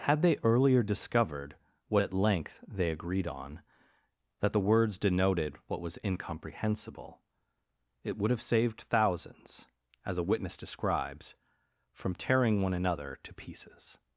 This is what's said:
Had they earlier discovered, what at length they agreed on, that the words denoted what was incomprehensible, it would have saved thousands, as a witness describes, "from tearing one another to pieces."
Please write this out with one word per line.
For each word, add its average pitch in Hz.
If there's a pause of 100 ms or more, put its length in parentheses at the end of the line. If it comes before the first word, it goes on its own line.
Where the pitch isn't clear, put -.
Had 151
they 170
earlier 127
discovered, 92 (300)
what 104
at 95
length 95
they 92
agreed 90
on, 69 (760)
that 101
the 107
words 107
denoted 90 (100)
what 90
was 85
incomprehensible, - (800)
it 104
would 107
have 120
saved 117
thousands, - (400)
as 90
a 87
witness 95
describes, 76 (580)
"from 92
tearing 117
one 92
another 80
to -
pieces." - (180)